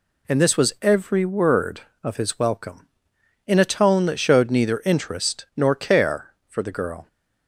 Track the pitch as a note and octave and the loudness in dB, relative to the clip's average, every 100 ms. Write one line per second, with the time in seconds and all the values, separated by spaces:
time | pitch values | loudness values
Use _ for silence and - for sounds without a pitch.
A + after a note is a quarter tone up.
0 | _ _ - C#3 E3 - B2 - G#3 G3+ | _ _ -4 0 2 2 0 0 0 0
1 | F#3 G3 F#3 G3+ E3+ A2+ F2 E2 - _ | 0 -2 -2 0 2 2 0 -12 -20 _
2 | - A2 A2 - A#2 A2 - F2 _ _ | -8 -6 -8 -2 -4 -4 -12 -18 _ _
3 | _ _ _ _ - F#3+ F#3 - G3+ F#3+ | _ _ _ _ 0 2 2 2 2 2
4 | F3+ - - C3+ A#2+ B2 A2+ A2+ F#3+ E3+ | 0 -2 2 4 4 0 0 -2 0 -2
5 | - F2 - - - - C#3 C#3 - F#3 | -2 -6 -6 -8 -12 -2 0 -2 2 2
6 | E2+ D2+ - _ _ - G2+ F#2 F2 E2 | 2 -4 -10 _ _ -8 -6 -6 -8 -10
7 | D#2+ _ _ _ | -18 _ _ _